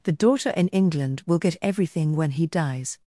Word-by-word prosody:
The 185 - 0
daughter 235 - +3
in 180 -1 +2
England 150 -9 0
will 170 0 +3
get 175 0 0
everything 170 -6 -1
when 155 -2 0
he 165 +4 -1
dies. 140 -7 -3
165 Hz, 190 wpm, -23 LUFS, 150-185 Hz, -, daughter